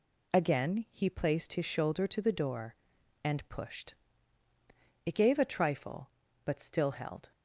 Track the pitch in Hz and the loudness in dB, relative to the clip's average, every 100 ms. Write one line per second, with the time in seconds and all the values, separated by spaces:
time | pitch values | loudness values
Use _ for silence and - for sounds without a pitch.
0 | _ _ _ 185 170 131 139 208 226 - | _ _ _ 2 4 2 2 -2 -4 -2
1 | 190 - 160 160 - - 165 - 156 156 | -2 0 2 2 0 -4 -2 0 2 2
2 | 190 - 214 175 139 120 113 - _ _ | 0 2 0 0 -2 -4 -8 -14 _ _
3 | _ _ 151 151 - - 107 - - - | _ _ -2 -2 -4 -8 -8 -10 -14 -20
4 | _ _ _ _ _ _ _ - _ _ | _ _ _ _ _ _ _ -20 _ _
5 | - - 214 285 262 - 160 139 - - | -6 4 4 4 0 2 0 0 -8 -12
6 | - _ _ _ - 139 - - 139 - | -14 _ _ _ -6 -6 -2 0 0 -2
7 | - - - _ | -10 -10 -18 _